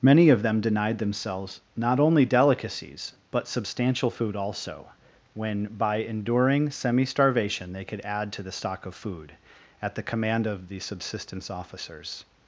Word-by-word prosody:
Many 150 Hz, +5 st, +9 dB
of 125 Hz, -7 st, +7 dB
them 110 Hz, -1 st, +2 dB
denied 105 Hz, 0 st, +1 dB
themselves 100 Hz, -3 st, -4 dB, 0.2 s
not 120 Hz, +3 st, +2 dB
only 150 Hz, -2 st, +7 dB
delicacies, 130 Hz, +1 st, +2 dB, 0.2 s
but -, -, -1 dB
substantial 125 Hz, 0 st, 0 dB
food 110 Hz, -3 st, -4 dB
also, 100 Hz, 0 st, -6 dB, 0.5 s
when 105 Hz, -1 st, -3 dB
by 105 Hz, +1 st, +1 dB
enduring 120 Hz, +7 st, +2 dB
semi 130 Hz, -1 st, +1 dB
starvation 120 Hz, -9 st, +2 dB
they 95 Hz, 0 st, -8 dB
could 105 Hz, +1 st, -9 dB
add 105 Hz, 0 st, -4 dB
to -, -, -6 dB
the 95 Hz, -1 st, -10 dB
stock 95 Hz, +1 st, -6 dB
of 95 Hz, 0 st, -10 dB
food 85 Hz, -8 st, -10 dB, 0.5 s
at -, -, -4 dB
the -, -, -5 dB
command 115 Hz, 0 st, 0 dB
of 95 Hz, -4 st, -5 dB
the 95 Hz, -1 st, -9 dB
subsistence -, -, -8 dB
officers. -, -, -10 dB
110 Hz, 155 wpm, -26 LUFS, 100-125 Hz, 0.5 s, Many